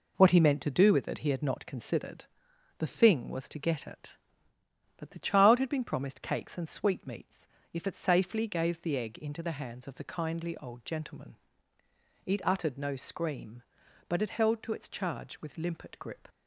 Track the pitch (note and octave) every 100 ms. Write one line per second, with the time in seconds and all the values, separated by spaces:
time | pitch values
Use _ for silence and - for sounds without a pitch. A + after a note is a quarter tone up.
0 | _ - F#3 F3+ D#3+ C#3+ D3+ C3+ G#3 D#3+
1 | - - D3 C3+ C#3+ B2+ - B2+ - E3
2 | - - - _ _ _ _ _ D#3+ -
3 | A3+ C#3+ B2 B2+ - C#3+ E3 D#3 - -
4 | - - _ _ _ _ _ _ _ _
5 | D3 E3+ - G3+ G3+ A#3+ C4 C4+ A#3+ C3
6 | C3+ - - B2+ - - E3 - G#3 F#3
7 | - A#2 - - - _ _ E3+ B2 -
8 | - F3+ F#3 A3 A3 E3+ E3+ E3+ E3+ C#3
9 | A2+ A2 D3 D3+ E3 C#3 B2+ A#2+ C#3 -
10 | - - D#3+ E3 E3+ E3 C3 A#2+ - D#3+
11 | D3+ C#3 C3 A#2 _ _ _ _ _ _
12 | _ _ - G3+ F#3 F#3+ D#3 B2+ C#3+ C3+
13 | - - E3 C3 A#2 A#2+ _ _ _ -
14 | _ E3+ G#3 - A3 A3+ - A3 - -
15 | F#3 B2 B2+ - D3+ - E3+ E3+ - -
16 | A#2+ - - _